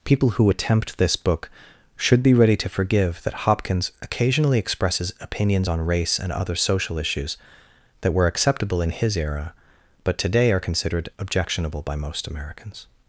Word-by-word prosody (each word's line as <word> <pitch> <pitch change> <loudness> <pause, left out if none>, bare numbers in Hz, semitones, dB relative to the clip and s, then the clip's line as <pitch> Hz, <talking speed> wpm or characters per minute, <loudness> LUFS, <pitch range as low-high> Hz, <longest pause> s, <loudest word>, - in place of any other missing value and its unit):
People 135 -3 +3
who 110 -2 +4
attempt 100 +4 +1
this - - +3
book - - -2 0.5
should 125 0 +4
be 135 -2 +7
ready 115 -3 +7
to 95 - -3
forgive 95 -2 0
that - - -5
Hopkins 95 -4 +1
occasionally 130 +2 +2
expresses 95 -2 -1
opinions 100 -3 -1
on 85 -1 -1
race 85 0 +1
and 90 -1 -6
other 90 0 -4
social 90 -2 0
issues 70 -2 -3 0.6
that - - 0
were 90 -1 +3
acceptable 100 -1 +1
in 85 -1 -1
his 105 +3 -1
era 75 +1 -5 0.5
but - - 0
today 120 +4 +3
are 95 - +1
considered 85 -1 -3
objectionable 90 -6 -3
by 70 - -7
most 75 +2 -6
Americans. 80 +7 -12
95 Hz, 160 wpm, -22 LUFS, 85-110 Hz, 0.6 s, be